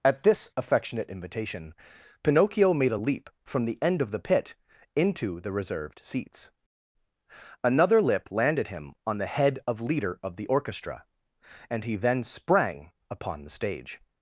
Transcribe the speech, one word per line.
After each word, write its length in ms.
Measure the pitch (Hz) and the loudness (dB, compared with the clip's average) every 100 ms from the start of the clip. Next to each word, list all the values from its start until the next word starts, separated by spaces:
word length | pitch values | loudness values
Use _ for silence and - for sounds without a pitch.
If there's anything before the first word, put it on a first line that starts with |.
At 200 | 135 135 | 2 4
this 260 | 202 208 - - | 4 4 -2 -6
affectionate 540 | - 127 - 113 - | 0 0 0 -6 -6
invitation 640 | 95 90 117 110 92 82 - - - - _ | -8 -8 -6 -6 -8 -12 -18 -20 -20 -20 _
Pinocchio 500 | - 143 208 - 190 | 4 6 4 4 4
made 180 | 156 131 | 6 2
a 60 | 110 | 2
leap 320 | 117 135 - _ | -2 -4 -8 _
from 220 | - 135 117 | -4 -2 -2
the 120 | - | 0
end 180 | 165 180 | 0 0
of 120 | 117 | -2
the 80 | 104 | -4
pit 360 | - 175 - - _ _ _ - | 0 0 0 -18 _ _ _ 0
into 460 | 190 180 107 85 | 0 0 -4 -4
the 100 | 98 | -4
reserved 480 | 98 95 87 76 - | -4 -4 -6 -6 -12
seats; 500 | - 131 - - - _ _ _ _ _ _ _ _ - - - | -6 -6 -6 -14 -18 _ _ _ _ _ _ _ _ -20 -20 -2
another 380 | 123 135 180 226 | 0 4 6 4
lip 320 | 160 95 - | 4 0 0
landed 360 | 101 131 156 98 | 0 0 0 -4
him 260 | 90 71 - - | -8 -12 -10 -6
on 120 | 104 | -4
the 80 | 95 | -4
head 340 | - 143 131 - | 2 2 2 -6
of 160 | 113 | -4
leader 380 | 117 156 98 90 | -2 -2 -2 -4
of 140 | 95 87 | -10 -8
the 100 | 104 | -2
orchestra, 600 | 135 - - - 62 _ _ _ _ - - - | 0 -2 -10 -10 -12 _ _ _ _ -20 -20 -8
and 160 | 117 | -6
he 120 | 107 104 | -4 0
then 260 | 120 127 | 0 0
sprang 720 | 117 - - 190 113 71 76 _ _ | -4 -8 2 2 2 -6 -16 _ _
upon 340 | 113 104 76 | -10 -8 -8
the 60 | 73 | -10
stage. 500 | - 107 76 62 - _ _ | -6 -6 -6 -12 -18 _ _